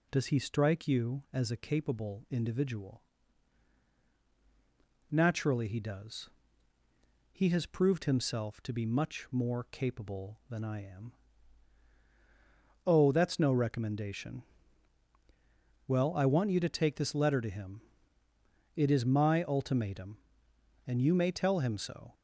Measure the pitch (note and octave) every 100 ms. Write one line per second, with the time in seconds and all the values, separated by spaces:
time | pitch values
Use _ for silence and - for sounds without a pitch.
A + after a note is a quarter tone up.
0 | _ C3+ - C#3 - - D3 E3 - B2+
1 | A#2 C#3 - C3 A2+ A#2 - D3+ D3+ A2+
2 | G#2+ G2+ - C3 A#2 A#2 C#3 A2 G2 -
3 | _ _ _ _ _ _ _ _ _ _
4 | _ _ _ _ _ _ _ _ _ _
5 | _ D3+ E3+ - D3+ B2 A2 A#2 G#2+ F#2+
6 | G#2+ - - _ _ _ _ _ _ _
7 | _ _ _ - F#3 E3+ - - F#3 F#3
8 | - C3 - A#2 G#2+ - - A#2 A2+ A#2+
9 | D#3 - - B2+ A#2+ B2 A#2+ - B2+ -
10 | G2+ G2 G2 G#2+ _ A2+ A2 G#2+ G2 F#2
11 | A#2 - _ _ - - _ _ _ _
12 | _ _ _ _ _ _ _ _ - E3
13 | C#3+ C#3+ F3 - D3 B2 A#2 - A2+ G#2
14 | G#2 G2 A#2 B2 - _ _ _ _ _
15 | _ _ _ _ _ _ _ _ - B2+
16 | C#3+ F3 C3+ D3 G#3 F3+ E3 - D#3 -
17 | - D3 D3 C#3 A2+ F#2+ F#2+ G2+ _ _
18 | _ _ _ _ _ _ _ - C#3+ C#3+
19 | A#2+ C#3 D3+ D#3+ E3+ C#3 - B2+ G#2 F#2+
20 | F#2+ G#2 _ _ _ _ _ _ - B2
21 | C3+ F3+ F3 F3+ F#3 G3 B2+ G#2 - -
22 | - _